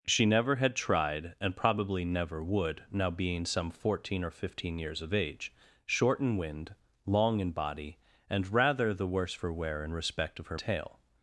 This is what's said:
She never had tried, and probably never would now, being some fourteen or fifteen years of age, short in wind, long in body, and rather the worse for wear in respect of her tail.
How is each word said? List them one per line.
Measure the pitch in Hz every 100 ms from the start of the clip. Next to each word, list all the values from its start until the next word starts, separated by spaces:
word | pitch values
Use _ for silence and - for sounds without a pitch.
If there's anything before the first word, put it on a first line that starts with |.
| -
She | -
never | 110 110 120
had | 135 131
tried, | 120 - 87 76 76 82 -
and | 98
probably | 92 117 107 98 92
never | 87 87 82 80
would | 82 101 82 78 -
now, | 101 92
being | 85 90 87
some | 85 - 85
fourteen | - 107 95 - 95
or | 87
fifteen | - 92 - 90 82
years | 80 78
of | 80
age, | 101 78 67 - _ - _
short | - - 123 131
in | 135 104
wind, | 80 76 80 - _ _
long | - 101 113 107
in | 92
body, | 82 76 73 76 - _ _ _
and | 98 92
rather | 113 139 131 113
the | 98
worse | 95 92 90
for | - 87
wear | 82 80 76
in | 76
respect | 82 - - 78 -
of | 82
her | 80
tail. | - 90 - - _ _